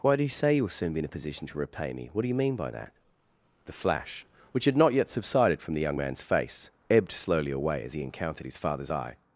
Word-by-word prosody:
"Why 140 +1 +6
do 145 - +1
you 145 - 0
say 145 +3 +4
you 140 - +3
will 105 - -2
soon 85 -2 -1
be 80 - -2
in 80 - -2
a - - -9
position 75 -1 -6
to 75 - -9
repay 70 -2 -5
me? 60 -1 -10
What 110 - -1
do - - -1
you 125 - 0
mean 135 0 +2
by 65 - -5
that?" - - -11 0.7
The - - -13
flash, - - -2 0.3
which 130 -1 +1
had 140 -1 +5
not 155 -2 +7
yet 135 - +3
subsided - - +3
from 80 - -5
the 75 - -1
young 75 -2 -1
man's 70 -2 -3
face, - - -1 0.2
ebbed - - +6
slowly 75 -4 0
away 70 0 -1
as - - -10
he - - -5
encountered 65 - -6
his 65 - -8
father's 75 0 -3
eye. 65 -6 -4
75 Hz, 265 wpm, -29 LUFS, -, 0.7 s, not